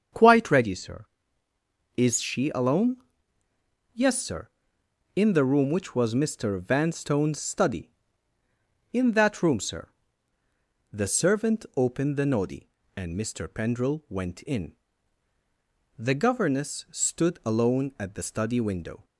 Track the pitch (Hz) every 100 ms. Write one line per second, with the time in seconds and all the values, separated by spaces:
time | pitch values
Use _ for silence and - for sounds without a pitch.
0 | _ - 226 233 226 139 113 90 - 87
1 | - _ _ _ _ _ _ _ _ -
2 | 123 120 - - 127 - 127 156 247 254
3 | _ _ _ _ _ _ _ _ _ -
4 | 262 247 - 82 - _ _ _ _ _
5 | _ - 214 165 131 143 135 180 - 123
6 | 117 120 147 - 110 98 92 131 165 160
7 | - 147 151 147 - - 175 90 - _
8 | _ _ _ _ _ _ _ _ _ 233
9 | 254 214 214 - 170 120 - 82 - _
10 | _ _ _ _ _ _ _ _ _ 104
11 | 98 - 170 214 226 220 - - 127 123
12 | 139 139 143 123 87 69 _ _ _ -
13 | 87 87 107 - 85 - 113 120 127 156
14 | _ 95 92 85 - 127 76 _ _ _
15 | _ _ _ _ _ _ _ _ _ -
16 | 117 139 226 247 175 131 143 - - -
17 | - - 170 175 113 110 120 131 135 -
18 | 95 98 - - 110 123 107 92 76 -
19 | _